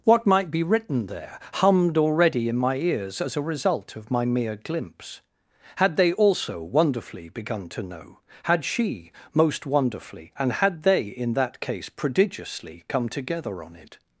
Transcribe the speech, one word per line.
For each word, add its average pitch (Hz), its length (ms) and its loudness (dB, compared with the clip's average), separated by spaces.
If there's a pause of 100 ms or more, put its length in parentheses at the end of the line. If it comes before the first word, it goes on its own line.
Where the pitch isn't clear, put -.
What 220 220 6
might 190 240 4
be 160 140 -2
written 165 420 0
there 90 340 -12 (140)
hummed 180 420 4
already 156 540 4
in 117 80 0
my 127 200 0
ears 135 440 -4
as 147 160 -2
a 151 140 -2
result 147 440 -2
of 110 140 -12
my 120 160 2
mere 120 300 0
glimpse. - 680 -10 (540)
Had 185 200 2
they 175 160 4
also 180 480 2
wonderfully 101 720 0
begun 107 400 -8
to - 140 -6
know? 90 340 -12 (260)
Had 170 220 0
she, 143 460 -4 (240)
most 156 320 2
wonderfully, 113 720 -2
and 131 140 0
had 180 280 0
they, 190 200 4
in 120 320 -4
that 127 260 -2
case, 98 300 -6
prodigiously - 960 -2
come 120 220 -2
together 127 520 -6
on 82 140 -14
it? - 240 -20 (200)